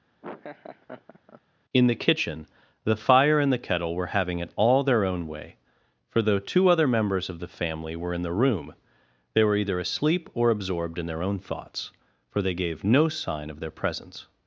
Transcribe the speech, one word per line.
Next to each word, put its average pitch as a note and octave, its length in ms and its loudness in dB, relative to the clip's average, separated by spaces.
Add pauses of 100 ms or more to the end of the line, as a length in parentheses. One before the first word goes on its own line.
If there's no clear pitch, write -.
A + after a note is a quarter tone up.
(1700)
In B2 140 6
the A#2+ 80 2
kitchen, D#2 520 -2 (360)
the A2 120 2
fire C#3+ 440 4
and C#3 120 2
the B2 60 2
kettle E2+ 360 -2
were F2+ 140 -2
having F2+ 320 -2
it E2+ 160 -8
all B2+ 280 4
their A#2+ 200 2
own F2+ 240 -2
way, D#2 300 -12 (520)
for A#2 120 2
though G2+ 180 2
two F3+ 300 2
other D#3+ 180 4
members G#2 420 0
of E2+ 100 -8
the F2 80 -8
family D#2+ 480 -6
were F2 180 -4
in F2 80 -2
the E2+ 100 -4
room, G2 420 0 (600)
they A2 100 6
were G#2 140 4
either G2 200 0
asleep D#3+ 560 -2
or A#2+ 160 2
absorbed F2 480 -2
in E2 80 -4
their E2 180 -4
own G2 140 0
thoughts, - 540 -10 (380)
for G#2 120 -2
they F#2 120 -2
gave E2+ 300 -4
no C3+ 240 4
sign D2+ 420 -6
of D#2 100 -12
their E2 120 -8
presence. - 560 -8 (180)